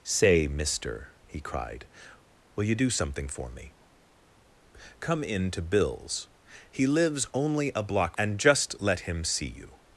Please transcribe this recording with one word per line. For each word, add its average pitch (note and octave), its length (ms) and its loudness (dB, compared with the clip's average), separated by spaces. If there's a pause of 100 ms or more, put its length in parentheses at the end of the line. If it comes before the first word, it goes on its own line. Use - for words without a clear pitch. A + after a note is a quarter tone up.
"Say, F2 440 4
mister," C#2+ 640 -4 (120)
he - 160 -10
cried, A#1 460 -8 (680)
"will G2+ 80 -2
you A2 120 2
do B2+ 140 2
something C#2+ 380 -2
for B1+ 240 -8
me? - 220 -16 (1300)
Come D#3+ 240 -2
in F#2 280 0
to F#2 100 -4
Bill's E2 680 0 (400)
he C3 180 0
lives D3+ 460 2
only D3 400 0
a G#2+ 100 0
block G2+ 340 0
and G#2 220 0
just - 420 4
let G2 200 2
him E2 220 -4
see D#2 240 -4
you. A#1+ 280 -14 (220)